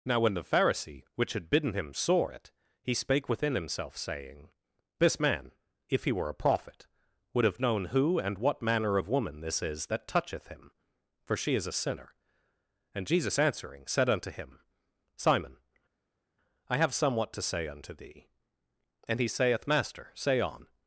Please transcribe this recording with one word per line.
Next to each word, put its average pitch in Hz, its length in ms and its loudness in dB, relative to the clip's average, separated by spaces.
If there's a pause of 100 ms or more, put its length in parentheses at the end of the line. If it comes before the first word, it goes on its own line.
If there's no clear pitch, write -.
Now 123 140 2
when 113 140 6
the 87 100 -2
Pharisee 117 600 0 (120)
which - 180 0
had 85 160 -6
bidden 147 240 2
him 80 200 -4
saw 170 360 2
it, - 220 -16 (300)
he 127 120 -2
spake - 360 0
within 135 260 0
himself, 80 400 -4
saying, 71 540 -10 (500)
This 170 200 4
man, 82 320 -2 (380)
if - 160 0
he 135 60 0
were 87 180 -2
a - 60 -6
prophet, - 520 -2 (460)
would 120 120 2
have 104 160 2
known 110 260 2
who 139 320 2
and 98 200 -2
what 131 240 0
manner 110 360 2
of 90 120 2
woman 98 320 0
this 80 220 -4
is 78 260 -4
that - 200 -4
toucheth - 420 -4
him: 71 220 -16 (540)
for 113 100 -2
she 139 200 -2
is 92 120 -2
a 87 60 -6
sinner. - 420 -6 (800)
And 95 120 -4
Jesus 143 320 0
answering 78 480 -2
said 127 220 2
unto 98 220 0
him, 71 300 -12 (560)
Simon, 95 400 2 (1120)
I 127 80 0
have 151 160 2
somewhat 120 400 0
to 92 80 -6
say 82 260 -2
unto 73 260 -10
thee. - 360 -16 (800)
And 117 120 -2
he 123 80 2
saith, 123 400 2
Master, - 460 -2
say 131 260 0
on. 78 280 -4 (200)